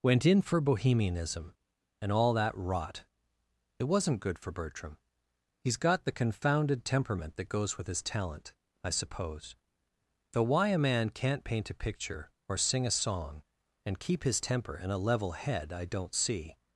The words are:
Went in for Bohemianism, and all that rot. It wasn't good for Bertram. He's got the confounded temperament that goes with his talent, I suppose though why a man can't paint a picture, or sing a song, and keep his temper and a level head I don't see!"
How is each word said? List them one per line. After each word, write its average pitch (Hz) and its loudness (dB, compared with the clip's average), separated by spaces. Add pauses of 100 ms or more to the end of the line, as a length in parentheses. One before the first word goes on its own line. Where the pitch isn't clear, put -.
Went 127 6
in 190 8
for 170 2
Bohemianism, 101 2 (480)
and 104 -2
all 117 4
that 110 0
rot. 90 -4 (760)
It - -2
wasn't 160 2
good 92 -4
for - -8
Bertram. 80 -10 (680)
He's 123 -2
got 175 2
the 135 0
confounded 143 0
temperament 107 -2
that - -8
goes 104 -2
with - -8
his 92 -4
talent, - -6 (280)
I 95 -2
suppose - -6 (760)
though 117 2
why 185 4
a 196 4
man 123 4
can't 135 -2
paint 113 -2
a - -6
picture, - -6 (160)
or 95 -2
sing 127 0
a 107 0
song, 78 -2 (420)
and 98 -4
keep - -2
his 123 2
temper 120 -4
and 90 -6
a 98 0
level 101 0
head 82 -4
I 87 -6
don't 90 -6
see!" 85 -2 (200)